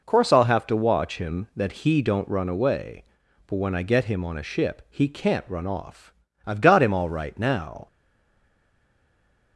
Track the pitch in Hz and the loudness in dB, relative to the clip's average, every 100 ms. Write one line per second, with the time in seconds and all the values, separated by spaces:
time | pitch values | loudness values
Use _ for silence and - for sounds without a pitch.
0 | - 226 233 135 120 113 - 110 113 90 | 2 2 6 4 6 2 2 0 2 2
1 | 76 - 85 87 110 - 98 - 151 156 | -2 -6 -6 -6 -8 -6 -6 -2 0 2
2 | 113 101 - 98 90 90 131 85 50 - | 2 -2 -2 -4 -2 -2 -2 -2 -6 -16
3 | _ _ _ _ _ 98 95 90 92 120 | _ _ _ _ _ -4 -2 -2 2 0
4 | 110 95 85 80 - - 151 - - - | 2 -4 -4 -8 -6 -4 -4 -6 -16 -2
5 | 175 - 208 143 - 87 90 92 - - | -2 0 -2 -2 -4 -6 -4 -6 -8 -20
6 | - _ _ _ - 107 151 196 117 92 | -20 _ _ _ -8 4 6 6 4 2
7 | 87 80 76 - 120 120 76 - - _ | -2 -4 -8 -4 -4 -2 -6 -14 -20 _
8 | _ _ _ _ _ _ _ _ _ _ | _ _ _ _ _ _ _ _ _ _
9 | _ _ _ _ _ | _ _ _ _ _